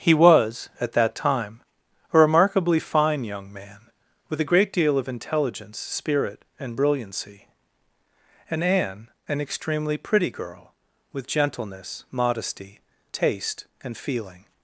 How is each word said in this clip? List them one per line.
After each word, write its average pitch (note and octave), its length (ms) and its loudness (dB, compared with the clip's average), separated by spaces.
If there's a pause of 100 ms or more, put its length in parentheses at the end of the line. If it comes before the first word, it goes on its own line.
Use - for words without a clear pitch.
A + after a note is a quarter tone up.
He D#3+ 140 6
was, D3+ 540 6 (100)
at A#2+ 140 -4
that A2+ 200 4
time, A#2 460 -2 (520)
a E3 60 4
remarkably E3 640 4
fine D3+ 440 0
young G2+ 300 -8
man, G2+ 280 -16 (480)
with D3+ 120 -4
a D3+ 100 -2
great G3 220 4
deal D3+ 240 2
of B2+ 100 -2
intelligence, A#2+ 680 -4
spirit, B2+ 680 -4 (160)
and A#2+ 160 -8
brilliancy; A#2 760 -4 (1000)
and D#3+ 140 -2
Anne A#2 460 -2 (180)
an D3 140 -2
extremely D3+ 560 -4
pretty F#3 320 0
girl, F2+ 420 -12 (400)
with C#3 160 -8
gentleness, A2 840 -4
modesty, A#2 680 -2 (320)
taste, - 540 -4 (180)
and A#2+ 140 -8
feeling. G2+ 480 -8 (180)